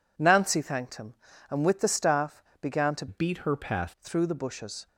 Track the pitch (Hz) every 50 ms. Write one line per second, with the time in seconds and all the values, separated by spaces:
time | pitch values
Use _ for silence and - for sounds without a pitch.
0 | _ _ _ - 151 165 185 202 196 - - 165 - - 147 127 123 - - -
1 | 113 107 - _ _ - - - - _ 139 143 147 180 196 - - 202 - -
2 | - 170 147 143 147 147 - - _ _ _ _ - 143 131 151 147 147 147 -
3 | 147 131 - _ 165 175 180 - - 151 143 143 - - 110 92 87 87 - _
4 | - - - 170 170 165 170 135 131 127 - - 113 101 - - - _ _